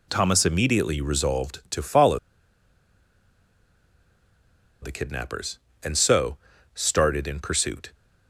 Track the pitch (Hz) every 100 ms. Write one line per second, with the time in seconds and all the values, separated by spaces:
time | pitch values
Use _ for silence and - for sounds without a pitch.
0 | _ - 95 90 85 85 98 113 67 73
1 | 71 73 73 65 65 - _ - 71 147
2 | 135 69 _ _ _ _ _ _ _ _
3 | _ _ _ _ _ _ _ _ _ _
4 | _ _ _ _ _ _ _ _ 69 -
5 | 71 65 60 - - - _ _ - 78
6 | - 107 62 - _ _ _ - - -
7 | 76 71 69 73 - - - - - _
8 | _ _